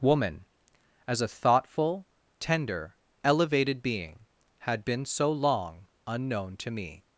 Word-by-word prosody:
Woman 135 - +3 0.6
as 120 -1 0
a 115 - +1
thoughtful, 155 - +3 0.3
tender, 165 -3 -1 0.3
elevated 140 -3 +4
being 105 -7 -4 0.4
had 115 -3 -3
been 125 +2 -1
so 145 +2 +2
long 100 - 0 0.2
unknown 115 -5 -4
to 120 - -6
me! 100 -8 -8
125 Hz, 115 wpm, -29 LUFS, 105-145 Hz, 0.6 s, elevated